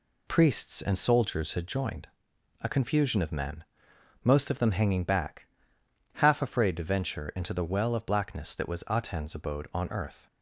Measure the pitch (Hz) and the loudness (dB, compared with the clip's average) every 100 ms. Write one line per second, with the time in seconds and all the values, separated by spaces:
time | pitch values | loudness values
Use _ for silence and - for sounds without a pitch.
0 | _ _ _ - 160 - - - - 92 | _ _ _ 4 4 4 -2 -2 2 2
1 | - 120 110 - 78 - 85 131 135 78 | 4 4 2 -2 -2 -4 -4 -4 -4 -6
2 | - _ _ _ _ _ 113 147 123 151 | -14 _ _ _ _ _ -2 0 2 2
3 | 143 107 80 73 71 73 - _ _ _ | 2 2 0 -2 -4 -8 -18 _ _ _
4 | _ _ 120 139 - 135 117 95 107 92 | _ _ 4 4 4 0 0 2 2 2
5 | 90 95 73 - _ _ _ _ _ _ | 0 -2 -2 -12 _ _ _ _ _ _
6 | _ - 151 143 135 - 104 85 80 98 | _ 2 2 4 -2 2 2 0 -2 -2
7 | 90 - 76 - 90 90 82 98 117 117 | -2 -6 -8 -6 -4 -2 0 0 0 -2
8 | - 104 98 - 80 - - 85 - 113 | 0 -2 -2 -8 -8 -6 -4 -4 -2 -2
9 | - 85 76 78 76 73 - 87 90 104 | -2 -6 -4 -6 -4 -6 -4 -4 -4 -4
10 | 73 - _ _ | -6 -12 _ _